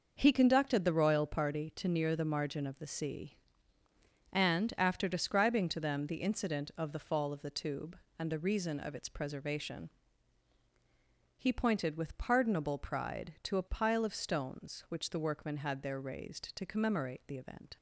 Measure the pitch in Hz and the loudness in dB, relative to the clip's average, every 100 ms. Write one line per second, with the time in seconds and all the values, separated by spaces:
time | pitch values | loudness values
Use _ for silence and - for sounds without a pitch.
0 | _ - 285 262 254 254 277 220 175 160 | _ 6 6 8 8 8 6 4 4 6
1 | 156 151 151 - 147 151 156 - 185 170 | 6 6 2 0 0 -2 -6 -2 0 2
2 | 160 160 160 151 147 151 139 139 151 - | 2 2 0 0 0 -2 -4 -6 -10 -4
3 | 147 120 - - _ _ _ _ _ _ | -4 -4 -10 -14 _ _ _ _ _ _
4 | _ _ _ 190 185 170 226 - 185 - | _ _ _ 2 2 2 0 2 0 2
5 | 180 175 - 202 220 233 175 165 151 143 | -2 -2 0 2 4 2 0 -2 -2 -2
6 | 147 160 190 214 185 147 147 - 160 151 | -2 -2 -2 -2 -2 -2 -4 -6 -4 -6
7 | - 156 147 143 - - 156 143 165 180 | -2 -2 0 -4 -6 -4 -4 -4 -6 -12
8 | _ - 160 156 180 214 170 143 151 143 | _ -6 -4 0 0 0 0 -4 -6 -8
9 | - - 147 143 147 147 - 131 165 _ | -10 -6 -4 -4 -4 -4 -4 -8 -10 _
10 | _ _ _ _ _ _ _ _ _ _ | _ _ _ _ _ _ _ _ _ _
11 | _ _ _ _ 254 - 240 214 165 156 | _ _ _ _ -2 0 0 2 0 -2
12 | 160 - - 247 233 180 147 143 - 139 | -6 -6 2 4 4 2 0 -4 -4 -4
13 | 120 120 - 151 - 190 185 - 220 226 | -4 -6 -8 -12 -2 -2 -2 0 2 2
14 | 220 - - 143 131 - - - - 165 | 0 -4 -2 -2 -2 -8 -12 -14 -8 -6
15 | - 165 156 147 156 147 147 135 139 135 | -4 -2 -2 -2 -4 -4 -4 -4 -4 -4
16 | 135 - - - - - 185 214 220 190 | -6 -8 -8 -10 -12 -8 -4 0 0 0
17 | 131 127 - 135 131 - - - | -2 -8 -10 -10 -10 -14 -16 -20